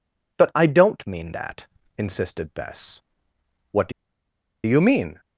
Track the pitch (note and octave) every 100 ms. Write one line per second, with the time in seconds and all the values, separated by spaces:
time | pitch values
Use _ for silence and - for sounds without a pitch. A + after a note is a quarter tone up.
0 | _ _ _ - E3 D3+ E3 C#3+ G3 -
1 | - F2 E2+ D#2+ D#2 - - _ _ -
2 | G#2 - F2+ - D2+ - - - - -
3 | _ _ _ _ _ _ _ - - -
4 | _ _ _ _ _ _ A2 C3+ G3+ B3+
5 | E2+ D#2 _